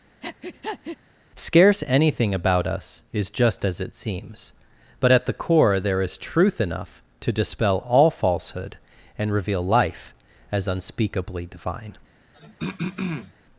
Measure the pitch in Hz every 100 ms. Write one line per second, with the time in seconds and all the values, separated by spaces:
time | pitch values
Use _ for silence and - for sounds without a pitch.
0 | _ _ - - 370 - - 403 - 330
1 | _ _ _ - - 165 196 202 - 131
2 | 156 - 107 95 95 90 90 90 - -
3 | _ 104 101 - 120 - 98 90 92 -
4 | 110 90 104 107 - _ _ _ _ _
5 | 127 127 - - - 165 113 98 98 95
6 | 95 - - 165 202 - 95 87 90 -
7 | _ _ - 110 104 - 107 95 - 127
8 | 156 - 98 87 - 92 92 - _ -
9 | - - 107 104 98 95 90 117 87 -
10 | - _ _ _ - 104 95 92 - -
11 | 107 95 90 90 87 87 92 87 107 92
12 | _ _ _ - - - 170 196 180 185
13 | 185 151 95 _ _